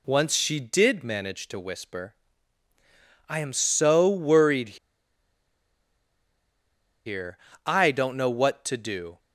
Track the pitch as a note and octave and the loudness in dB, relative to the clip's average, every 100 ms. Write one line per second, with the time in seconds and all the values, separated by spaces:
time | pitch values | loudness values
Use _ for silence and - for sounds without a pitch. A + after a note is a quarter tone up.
0 | - C#3 D#3 - - D3+ A#2 - A3+ G#3+ | 0 0 0 -2 -4 -6 -4 2 2 2
1 | B2+ G#2 G2 F#2 - G2+ F#2 F2 - F2+ | -6 -6 -6 -10 -12 -12 -10 -12 -10 -12
2 | F#2+ _ _ _ _ _ _ _ _ _ | -12 _ _ _ _ _ _ _ _ _
3 | _ _ - D#3 C#3+ B2+ - - D3+ D#3+ | _ _ -10 -8 -6 -4 -2 2 4 6
4 | F#3 G3 D3 D#3+ D3+ C#3 A2 - _ _ | 4 2 4 6 6 2 -4 -14 _ _
5 | _ _ _ _ _ _ _ _ _ _ | _ _ _ _ _ _ _ _ _ _
6 | _ _ _ _ _ _ _ _ _ _ | _ _ _ _ _ _ _ _ _ _
7 | A2 G2 F2+ F2 - - - F3+ E3+ C3 | -10 -10 -10 -14 -20 -10 -2 2 2 2
8 | C3 C3 C3 A#2+ C3+ - - B2 A2 G2 | -4 -2 -2 2 0 0 -8 -8 -6 -8
9 | E2+ F2 _ | -10 -18 _